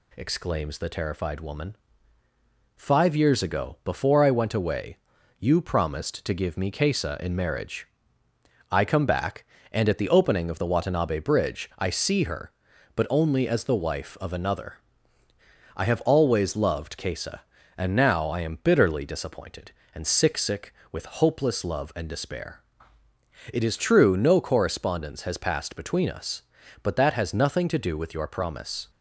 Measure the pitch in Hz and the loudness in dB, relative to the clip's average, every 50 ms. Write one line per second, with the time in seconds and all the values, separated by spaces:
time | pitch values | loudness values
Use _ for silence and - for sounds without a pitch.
0 | _ _ - - - - - - - 90 82 78 76 76 73 - - 80 - - | _ _ -16 -14 -8 -8 -8 -6 -4 -4 -4 -2 -4 -6 -6 -8 -8 -6 -4 -4
1 | 82 78 76 - 85 78 76 73 78 73 73 73 80 98 110 _ _ _ _ _ | -4 -4 -4 -4 -6 -6 -6 -6 -8 -10 -10 -8 -10 -12 -12 _ _ _ _ _
2 | _ _ _ _ _ _ _ _ _ _ _ _ _ _ _ _ - - 143 147 | _ _ _ _ _ _ _ _ _ _ _ _ _ _ _ _ -2 2 2 4
3 | 170 180 147 151 151 147 131 110 - 82 80 73 64 67 71 _ _ 92 90 - | 4 2 4 4 4 4 4 2 0 -2 -2 -4 -4 -6 -10 _ _ -6 -4 0
4 | - 135 143 147 147 139 127 117 113 110 - 110 87 82 71 - - - - _ | 2 4 4 6 6 4 4 2 0 0 -2 -2 -2 -2 -2 -4 -6 -10 -16 _
5 | _ _ _ _ _ _ _ _ 95 117 151 175 165 - - 117 87 78 69 71 | _ _ _ _ _ _ _ _ 2 4 4 2 2 2 2 2 2 2 -2 -6
6 | - - - - _ - 98 87 95 87 - 92 95 98 - - 147 147 131 - | -8 -8 -12 -8 _ -4 -2 0 -2 -2 -2 -2 -4 -4 -2 0 0 0 0 0
7 | - 76 73 - - 90 87 90 90 82 71 60 - - - - - _ _ _ | -4 -4 -6 -4 -4 -4 -2 -2 -2 -2 -2 -4 -8 -10 -12 -14 -14 _ _ _
8 | _ _ _ _ _ _ _ _ _ _ _ _ _ _ 92 95 104 - - 151 | _ _ _ _ _ _ _ _ _ _ _ _ _ _ 2 2 4 4 2 2
9 | 147 107 76 65 67 92 - - _ _ _ _ _ - - 104 113 104 98 - | 4 2 0 0 -2 -6 -8 -10 _ _ _ _ _ -6 -2 2 2 2 2 2
10 | 104 - 170 185 180 - 113 90 85 85 82 - 92 87 90 85 - 95 90 85 | 2 6 6 6 6 6 0 0 0 -2 -4 -4 -2 0 0 0 0 0 0 0
11 | 85 78 82 80 78 - 151 127 78 65 52 - - - - - 95 95 - - | 0 0 -2 -4 0 2 2 2 2 0 -4 -8 -14 -14 -8 -4 -4 -2 -2 -2
12 | - - 196 202 156 80 85 - - - _ _ _ _ _ _ _ _ _ - | -2 0 2 0 0 -2 -4 -10 -10 -16 _ _ _ _ _ _ _ _ _ -2
13 | 113 - 127 147 165 156 139 131 127 - 120 107 - - 127 101 82 80 73 71 | 0 2 2 2 2 4 2 2 0 0 -2 -2 0 -2 -2 0 0 -2 -4 -4
14 | 69 - - - 95 87 90 87 90 98 98 - - - - _ _ _ _ _ | -6 -10 -12 -8 -6 -6 -4 -2 -2 -2 -2 -2 -6 -14 -16 _ _ _ _ _
15 | _ _ _ _ _ _ _ _ _ _ _ _ _ - - - 95 107 120 107 | _ _ _ _ _ _ _ _ _ _ _ _ _ -18 -6 -2 0 0 0 0
16 | - 120 139 156 160 135 117 104 101 90 - 107 107 92 78 71 76 - - - | 2 4 6 6 6 6 4 4 2 2 0 2 2 2 2 0 -6 -10 -14 -6
17 | - 92 82 - - - - - _ _ _ _ _ _ _ - 92 92 95 120 | -6 -6 -4 -4 -8 -10 -12 -14 _ _ _ _ _ _ _ -4 -4 0 2 4
18 | 135 131 - 82 78 78 78 87 85 80 80 - _ 165 - 151 107 85 78 71 | 4 4 2 2 -2 -2 -4 -4 -6 -6 -8 -2 _ 2 6 6 6 4 4 -4
19 | 71 - 73 - - 80 - - - - - - - - _ _ _ _ _ 82 | -6 -6 -8 -10 -10 -10 -12 -14 -16 -16 -18 -18 -20 -20 _ _ _ _ _ -8
20 | 80 - - - - 151 - - - - 101 101 - - _ _ - _ - 117 | -4 -2 0 2 2 2 2 0 -4 -4 -4 -4 -6 -16 _ _ -20 _ -10 -10
21 | - - - - 160 165 160 - 139 123 107 - - 87 80 71 71 76 - 87 | -10 -10 0 2 2 2 4 0 -2 -2 -2 -2 -4 -4 -4 -4 -6 -8 -8 -10
22 | 82 78 76 - - - - 57 - 50 - - _ _ _ _ - _ _ _ | -8 -8 -8 -10 -10 -10 -10 -10 -10 -12 -16 -20 _ _ _ _ -20 _ _ _
23 | _ _ _ _ _ _ _ - - - - 120 113 113 - - - - 233 208 | _ _ _ _ _ _ _ -20 -18 -6 -4 0 0 0 -2 -2 0 6 8 8
24 | 135 101 92 92 110 156 185 175 - - 135 117 95 85 - - - 101 87 85 | 8 8 6 6 6 6 4 4 4 2 2 2 2 2 -2 -2 -2 -2 -2 -2
25 | 76 73 - 69 - 92 87 - - 95 82 76 - - - - 85 - - 180 | -6 -8 -10 -8 -8 -8 -8 -4 -4 -4 -4 -4 -6 -10 -12 -12 -8 -4 -2 -2
26 | 180 104 65 - - - - - _ _ _ _ - - - - _ 104 - - | -2 -2 -4 -8 -10 -10 -12 -12 _ _ _ _ -20 -20 -20 -6 _ -2 2 4
27 | 135 147 - - 104 - - 104 135 143 - 180 175 160 - 143 - 92 78 76 | 2 4 2 0 -4 -2 0 0 0 2 2 0 0 0 -2 -2 -2 -2 -2 -4
28 | 82 - - 80 76 - - - 92 85 76 55 - - - - - _ _ _ | -6 -6 -4 -6 -6 -6 -4 -4 -4 -4 -6 -8 -10 -10 -12 -12 -12 _ _ _